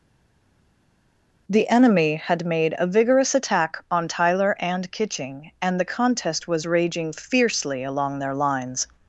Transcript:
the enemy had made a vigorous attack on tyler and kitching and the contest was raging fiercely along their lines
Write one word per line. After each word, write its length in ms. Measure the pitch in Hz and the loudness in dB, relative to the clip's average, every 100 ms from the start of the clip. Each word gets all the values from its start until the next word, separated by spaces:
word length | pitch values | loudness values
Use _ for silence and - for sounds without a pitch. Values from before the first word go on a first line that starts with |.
| _ _ _ _ _ _ _ _ _ _ _ _ _ _ - | _ _ _ _ _ _ _ _ _ _ _ _ _ _ 0
the 200 | 202 - | 0 4
enemy 480 | 233 254 185 156 151 | 6 6 6 2 -2
had 280 | - 170 | -2 -2
made 300 | 175 165 160 - | 0 0 0 0
a 120 | 180 | 0
vigorous 440 | 202 233 262 262 | 2 4 4 4
attack 440 | 269 - 190 160 - _ | 0 0 0 0 -4 _
on 200 | 175 165 | -2 -2
tyler 480 | - 175 185 196 - | 0 2 2 0 -2
and 320 | 175 180 180 | -4 -6 -8
kitching 640 | - 220 - 135 135 156 _ | -6 -6 -6 -10 -12 -18 _
and 160 | 185 180 | -4 -2
the 60 | |
contest 640 | 175 - 247 240 170 156 - | -2 0 0 0 -2 -4 -2
was 180 | 165 | -4
raging 480 | 165 170 170 170 160 | 2 2 2 -2 -6
fiercely 720 | 156 - 254 233 - 143 135 | -8 -2 2 2 0 -4 -6
along 360 | 131 139 139 139 | -4 -2 -4 -4
their 140 | 135 | -4
lines 540 | 135 143 131 127 127 - _ | 0 0 0 -4 -8 -8 _